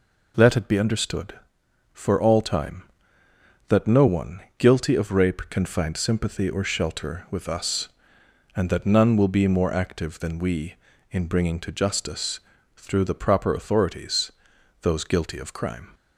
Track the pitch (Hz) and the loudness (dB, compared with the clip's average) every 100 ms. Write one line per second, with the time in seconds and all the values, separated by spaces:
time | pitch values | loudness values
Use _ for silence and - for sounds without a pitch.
0 | _ _ _ - 117 120 - 101 110 110 | _ _ _ 6 6 6 0 0 0 -2
1 | - 82 - - _ _ _ _ _ - | -4 -6 -10 -18 _ _ _ _ _ -8
2 | - 101 110 110 - 82 - 92 - _ | 0 2 4 2 2 -4 -4 -12 -20 _
3 | _ _ _ _ _ _ _ 101 - 123 | _ _ _ _ _ _ _ 0 4 4
4 | 135 85 58 90 - _ 120 127 - 135 | 4 2 -6 -14 -20 _ 6 6 2 -2
5 | 104 98 92 - - - 90 - 78 80 | 0 2 2 0 -6 -4 -4 -4 -4 -4
6 | - 113 107 - 92 - 95 - 82 - | -4 -2 -4 -4 -4 -4 -4 -2 -4 -4
7 | 73 85 - 92 - 82 - - - _ | -10 -10 -10 -8 -6 -6 -6 -6 -8 _
8 | _ _ _ _ _ - 90 90 101 110 | _ _ _ _ _ -4 -2 0 4 4
9 | 110 110 98 98 98 92 92 90 90 - | 6 4 4 4 2 2 0 -2 -4 -6
10 | 80 - 82 82 90 85 82 - _ _ | -10 -8 -8 -4 -2 -2 -6 -16 _ _
11 | _ 95 85 90 87 82 - 85 98 - | _ -6 -2 0 0 -2 -8 -4 -2 -2
12 | - 78 - - _ _ _ _ - 98 | -8 -8 -8 -10 _ _ _ _ -4 -2
13 | 95 85 - 98 98 - - 110 87 - | 0 -2 0 2 2 -4 -2 0 0 -4
14 | - - - _ _ _ _ _ 87 78 | -2 -2 -2 _ _ _ _ _ -2 -2
15 | - 90 80 71 65 - 98 58 - _ | -2 -2 -2 -10 -14 -10 -10 -10 -18 _
16 | _ | _